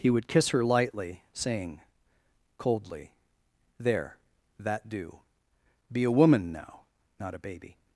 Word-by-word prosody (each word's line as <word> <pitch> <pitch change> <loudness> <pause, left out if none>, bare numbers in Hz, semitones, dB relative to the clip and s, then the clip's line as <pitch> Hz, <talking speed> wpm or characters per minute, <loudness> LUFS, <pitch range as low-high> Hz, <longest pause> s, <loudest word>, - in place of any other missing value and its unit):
He 130 - +4
would 120 -1 +2
kiss 160 -1 +4
her 125 -5 +2
lightly, 110 -7 0
saying, 95 - -5 0.8
coldly: 110 -7 -4 0.7
"There, - - -2 0.4
that 105 +1 -5
do; 100 -6 -10 0.7
be 125 0 0
a 120 - +3
woman 125 - +6
now, 75 -1 -15 0.4
not - - -9
a - - -11
baby." - - -14
110 Hz, 130 wpm, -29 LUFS, 95-125 Hz, 0.8 s, woman